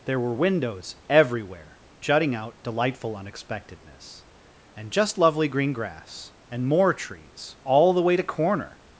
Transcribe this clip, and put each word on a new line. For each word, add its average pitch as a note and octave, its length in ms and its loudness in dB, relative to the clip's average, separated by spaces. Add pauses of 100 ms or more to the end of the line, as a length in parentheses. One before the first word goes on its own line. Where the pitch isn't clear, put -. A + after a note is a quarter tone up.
There C3 140 -2
were A#2+ 140 -2
windows B2+ 640 -2 (140)
everywhere A2+ 680 2 (220)
jutting D3 340 2
out A2 280 -10
delightful A#2 540 -4
unexpectedness, - 1080 -14 (500)
and G#2+ 160 -14
just G#3 260 0
lovely D#3 300 4
green C#3 260 -2
grass - 580 -12 (200)
and B2 140 -4
more E3 280 4
trees - 720 -14
all D3+ 300 6
the F3 80 2
way F3 140 4
to F3 80 -2
corner! D#3+ 560 -2 (200)